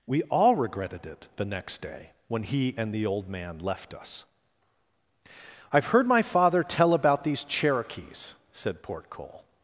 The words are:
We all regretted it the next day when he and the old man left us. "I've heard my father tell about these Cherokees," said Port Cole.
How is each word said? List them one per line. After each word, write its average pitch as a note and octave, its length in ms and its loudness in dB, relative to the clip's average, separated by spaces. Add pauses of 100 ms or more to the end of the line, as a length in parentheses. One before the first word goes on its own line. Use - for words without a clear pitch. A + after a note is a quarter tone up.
We C#3+ 160 0
all G3+ 320 4
regretted F#2+ 500 -4
it D#2+ 300 -14
the G2+ 100 -2
next G2 360 -8
day C2+ 300 -12 (160)
when A2+ 160 -4
he B2+ 360 -2
and A2 160 -4
the G#2+ 120 -2
old G2 220 -4
man F2 320 -10
left F#2 340 -6
us. - 320 -14 (1500)
"I've C#3+ 160 4
heard B3 220 4
my A#3+ 140 6
father F3 420 4
tell E3+ 300 4
about C#3+ 300 4
these D3 220 -2
Cherokees," - 880 -2 (160)
said - 320 -6
Port E2 260 -10
Cole. D2+ 360 -16 (200)